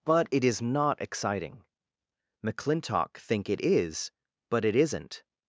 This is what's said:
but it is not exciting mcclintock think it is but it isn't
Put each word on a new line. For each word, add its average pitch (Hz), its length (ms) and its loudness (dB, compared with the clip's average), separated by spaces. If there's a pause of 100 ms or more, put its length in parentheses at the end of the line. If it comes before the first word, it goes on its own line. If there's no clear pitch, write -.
but 160 280 4
it 135 120 2
is 120 180 2
not 139 400 0
exciting 98 600 -4 (800)
mcclintock 110 760 -2
think 104 320 -2
it 92 100 0
is 98 500 0 (380)
but 113 160 0
it 107 100 2
isn't 120 500 -2 (240)